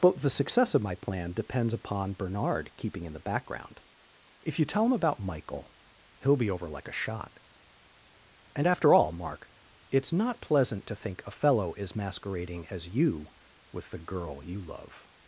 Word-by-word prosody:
But 180 Hz, 0 st, +7 dB
the 140 Hz, -, +2 dB
success 240 Hz, -, +6 dB
of -, -, +5 dB
my 100 Hz, -4 st, -3 dB
plan 90 Hz, -2 st, -5 dB
depends 115 Hz, +2 st, -1 dB
upon 100 Hz, -3 st, -4 dB
Bernard 95 Hz, +1 st, -2 dB
keeping -, -, -6 dB
in 80 Hz, -2 st, -9 dB
the 75 Hz, -, -11 dB
background. -, -, -6 dB, 0.6 s
If -, -, -4 dB
you 155 Hz, -, +4 dB
tell 205 Hz, +9 st, +2 dB
him 245 Hz, +3 st, +5 dB
about 160 Hz, -, +1 dB
Michael" 90 Hz, -6 st, -8 dB, 0.5 s
"He'll 140 Hz, +1 st, +6 dB
be 120 Hz, -5 st, +1 dB
over 90 Hz, -3 st, -4 dB
like 70 Hz, -2 st, -10 dB
a -, -, -4 dB
shot. -, -, -5 dB, 1.2 s
And 145 Hz, -, 0 dB
after 175 Hz, -4 st, +6 dB
all, 75 Hz, -, +7 dB
Mark, 85 Hz, 0 st, -9 dB, 0.4 s
it's 135 Hz, +4 st, +4 dB
not 230 Hz, +6 st, +1 dB
pleasant 130 Hz, -9 st, +2 dB
to 110 Hz, -, -4 dB
think 95 Hz, -2 st, -7 dB
a 100 Hz, -, -10 dB
fellow 110 Hz, -, +3 dB
is 100 Hz, -1 st, -3 dB
masquerading 90 Hz, -4 st, -4 dB
as 85 Hz, -3 st, -4 dB
you 110 Hz, -, 0 dB, 0.4 s
with -, -, -9 dB
the -, -, -8 dB
girl 80 Hz, -4 st, -7 dB
you 90 Hz, +5 st, -8 dB
love." 85 Hz, -, -14 dB
100 Hz, 175 wpm, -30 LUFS, 90-140 Hz, 1.2 s, But